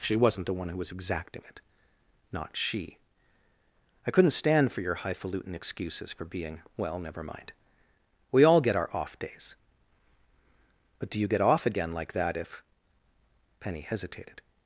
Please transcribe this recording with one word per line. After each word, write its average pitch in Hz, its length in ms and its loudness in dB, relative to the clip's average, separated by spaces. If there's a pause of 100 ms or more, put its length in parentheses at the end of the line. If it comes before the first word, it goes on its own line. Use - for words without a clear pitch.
She - 140 0
wasn't 110 320 4
the 98 60 -2
one 90 160 -4
who 85 80 -6
was 90 140 -4
exacting 90 560 -4
it - 140 -20 (720)
not 78 200 -6
she. - 440 -4 (1080)
I - 40 -2
couldn't 185 200 8
stand 151 400 4
for 117 100 -6
your 87 140 -2
highfalutin 92 580 -6
excuses - 600 -6
for - 120 -10
being 82 360 -8 (160)
well, 87 220 -4
never 82 240 -8
mind - 280 -12 (800)
we 131 120 8
all 165 180 8
get 113 140 2
our 85 180 0
off - 260 -6
days. - 360 -12 (1400)
But - 100 -8
do 107 100 -2
you 104 80 2
get 98 140 2
off 123 240 4
again 90 280 0
like 80 200 -6
that 85 240 0
if" - 260 -10 (960)
Penny 85 220 -6
hesitated. - 600 -8 (240)